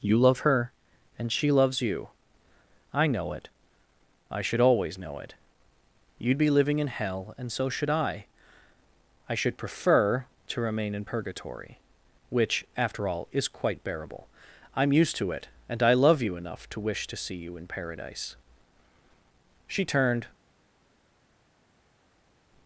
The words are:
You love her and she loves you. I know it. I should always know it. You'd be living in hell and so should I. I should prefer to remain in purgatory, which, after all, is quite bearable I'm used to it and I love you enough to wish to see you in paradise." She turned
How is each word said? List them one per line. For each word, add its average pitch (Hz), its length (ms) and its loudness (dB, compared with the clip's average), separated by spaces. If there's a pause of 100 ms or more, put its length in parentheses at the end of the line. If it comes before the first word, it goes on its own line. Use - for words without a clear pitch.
You 107 140 4
love 127 220 6
her 127 320 2 (480)
and 117 120 -4
she 147 200 0
loves 135 280 4
you. 90 280 -2 (880)
I 147 120 2
know 90 280 -2
it. - 160 -12 (800)
I 101 100 -4
should 117 200 0
always 104 360 4
know 76 220 -10
it. - 160 -16 (840)
You'd 131 220 0
be 151 100 2
living 143 300 2
in 147 80 -2
hell 98 500 -6
and 123 140 -8
so 135 180 -2
should 139 200 -4
I. 131 360 -2 (1040)
I 120 60 -2
should - 240 -2
prefer 123 680 2 (240)
to - 120 -4
remain 107 340 -2
in 101 100 -6
purgatory, 92 760 -8 (520)
which, 120 360 2 (120)
after 110 300 -2
all, 87 240 -4
is 139 160 -2
quite - 360 -4
bearable - 460 -8 (460)
I'm 139 180 4
used 156 240 4
to 92 140 -2
it 73 160 -8 (200)
and 120 160 -2
I 120 100 6
love 139 280 6
you 92 160 -2
enough 87 320 -12
to - 100 -8
wish 104 280 -4
to - 100 -10
see - 180 -8
you 87 220 -10
in 85 100 -12
paradise." - 680 -10 (1300)
She - 160 -2
turned 127 440 0 (2500)